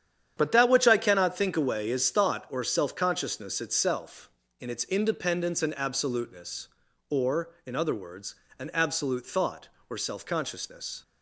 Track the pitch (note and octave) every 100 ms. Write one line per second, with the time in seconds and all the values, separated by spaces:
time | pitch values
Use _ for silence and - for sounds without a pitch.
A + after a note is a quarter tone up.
0 | _ _ _ - D3 A3+ B3 B3+ A#3+ G#3+
1 | G#3 G3 F3+ - G3 E3 C3+ G#2+ G#2+ B2
2 | - G#3 F#3+ G#2+ - C3 A#2 - C#3+ -
3 | F3+ E3+ C3 - G2 - A2+ - F#3 B2+
4 | E2 - - _ _ _ B2 A#2+ - G3
5 | G#3+ G#3 F3+ F3 F3 E3+ D#3 C#3 C3+ C3
6 | C#3 A#2+ A#2 F2+ F2 - - _ _ _
7 | _ C#3 B2+ D3+ E3 - - B2+ E3 A2+
8 | F2+ F#2 G#2 - _ - C3+ E3 D#3+ -
9 | C#3 B2 - F#3+ D3+ D#2+ - _ _ A2
10 | - G#2 - E3+ C#3+ F#2+ - E2+ - -
11 | _ _